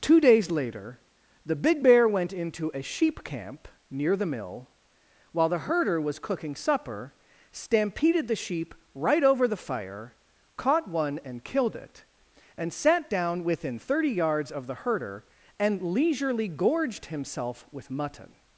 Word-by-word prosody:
Two 325 +2 +8
days 225 - +7
later 120 -6 -5 0.5
the 160 +1 -1
big 290 - +2
bear 240 -2 +9
went 195 -3 0
into 170 -3 -5
a 135 - -5
sheep 315 - -1
camp 130 +1 -11 0.2
near 145 +8 0
the 205 - -1
mill, 125 - -7 0.6
while 165 -1 +2
the 175 -1 -2
herder 320 - +1
was 150 0 -4
cooking 160 -6 -6
supper, 290 - -3 0.4
stampeded 235 - +1
the 230 - 0
sheep 170 -5 -6 0.2
right 280 - +2
over 270 -2 +5
the 215 -3 -3
fire, 110 - -8 0.4
caught 300 +5 +1
one 155 -3 -2
and 125 -3 -12
killed 260 -4 0
it, - - -18 0.5
and 165 0 -5
sat 315 +1 +3
down 175 -4 -1
within 145 -8 -3
thirty 295 - 0
yards 155 - 0
of 140 -4 -8
the 135 -1 -9
herder 150 - -3 0.3
and 195 -4 0
leisurely 265 - +1
gorged 230 - -1
himself 125 -5 -7
with 140 -1 -13
mutton. 145 +2 -8
170 Hz, 150 wpm, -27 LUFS, -, 0.6 s, bear